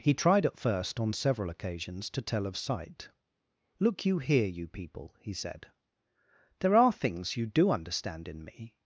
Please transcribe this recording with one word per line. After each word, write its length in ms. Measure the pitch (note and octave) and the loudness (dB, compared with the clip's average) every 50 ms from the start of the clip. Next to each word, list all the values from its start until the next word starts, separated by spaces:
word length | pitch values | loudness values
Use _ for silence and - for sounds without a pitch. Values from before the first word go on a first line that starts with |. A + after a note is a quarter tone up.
He 140 | - D3 C#3 | 4 2 2
tried 320 | - - E3+ G3 G3+ E3+ | 4 4 4 4 6 4
at 100 | C3 - | 2 -2
first 420 | - - B2 G#2 F#2 F2+ - - A#2+ | 0 0 0 0 2 -2 -4 -4 -2
on 140 | A2+ A2 G2+ | -2 -2 -2
several 380 | - - C#3 B2+ A2 G2+ E2 | 0 0 0 0 0 -2 -4
occasions 580 | E2+ - - F#2 F2 E2+ - - F2+ F#2 G#2 - | -4 -6 -6 -6 -6 -6 -8 -8 -8 -10 -10 -6
to 140 | - B2+ G#2+ | -8 -8 -4
tell 240 | - A#2 G#2+ G2 | -2 -2 -2 -2
of 100 | G2 F#2 | -4 -6
sight. 520 | - - - B2+ F2+ D#2+ - - - - - _ _ _ _ _ _ _ _ _ _ _ _ _ | -6 -4 -4 -4 -4 -4 -12 -14 -18 -20 -20 _ _ _ _ _ _ _ _ _ _ _ _ _
"Look 260 | _ F#3 A#3 G3+ - - | _ 0 0 0 2 -2
you 140 | F#3+ F#3+ | 0 0
here, 300 | E3 C3 C3 D3+ B2+ G#2+ | 0 2 4 4 4 4
you 200 | G2 F2+ F2 E2+ | 2 -2 -6 -8
people," 480 | E2 - F#2 F2+ E2 - - - - _ _ | -8 -8 -10 -10 -10 -12 -14 -14 -14 _ _
he 120 | _ G#2+ | _ -8
said. 380 | F#2+ - - E2+ E2 D#2+ - - _ _ _ _ _ _ _ _ _ _ _ _ _ _ _ _ _ | -8 -6 -8 -10 -10 -12 -16 -20 _ _ _ _ _ _ _ _ _ _ _ _ _ _ _ _ _
"There 180 | _ - F#3 G3+ | _ 2 4 6
are 160 | A3+ B3 B3 | 8 6 6
things 460 | G3+ - - A#2 E2+ F2 F2+ - - | 4 2 -2 -2 -2 -2 -6 -6 -4
you 80 | A#2+ A#2 | -4 -4
do 240 | A2 - D#3 F3+ G3+ | 0 4 4 4 4
understand 580 | C#3 F2 D#2+ D2+ - - - - - D#2+ E2 | 2 0 -2 -6 -8 -6 -6 -8 -8 -8 -10
in 160 | F2 D#2 D#2+ D#2 | -10 -10 -12 -14
me." 340 | D#2 _ - A2+ A2+ _ _ _ | -14 _ -16 -16 -16 _ _ _